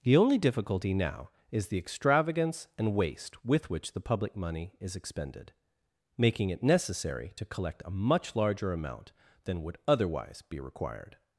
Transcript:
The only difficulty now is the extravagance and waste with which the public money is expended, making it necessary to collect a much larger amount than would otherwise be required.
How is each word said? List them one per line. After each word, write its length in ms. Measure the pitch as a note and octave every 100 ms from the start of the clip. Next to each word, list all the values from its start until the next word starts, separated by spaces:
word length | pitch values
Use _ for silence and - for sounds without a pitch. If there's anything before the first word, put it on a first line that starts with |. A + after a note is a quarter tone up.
The 140 | B2+ C#3+
only 220 | A#3+ C#4
difficulty 560 | C#3+ A#2+ G2+ F#2+ G2
now 340 | F#2+ E2+ - - _ _
is 160 | A2 G2
the 100 | F#2+
extravagance 880 | - - C#3 D3 D#3+ E3 D#3+ E3 -
and 200 | - A2
waste 500 | G2+ E2+ - - -
with 240 | A#2 D#3 -
which 240 | D#2+ -
the 80 | -
public 340 | - A2 G#2
money 400 | G2+ E2+ E2 E2+ _
is 160 | F#2+
expended, 580 | F#2 - - D2 A#1+ - _ _ _ _ _ _ -
making 320 | A#2 - F#2+
it 140 | F2
necessary 720 | B2 F3 - F#2+ D#2+ B1+ C#2 -
to 80 |
collect 380 | - - E2+ -
a 60 | -
much 440 | F#2+ A2+ E3+ -
larger 380 | A2+ G#2 G2 G2
amount 400 | E2+ D2 A1+ - _ _ _
than 180 | - F2+
would 160 | D#2 - -
otherwise 560 | C#3 F#2 D2+ G#1+ -
be 160 | _ D2+
required. 600 | C2 - C#2+ A1 G1+ - _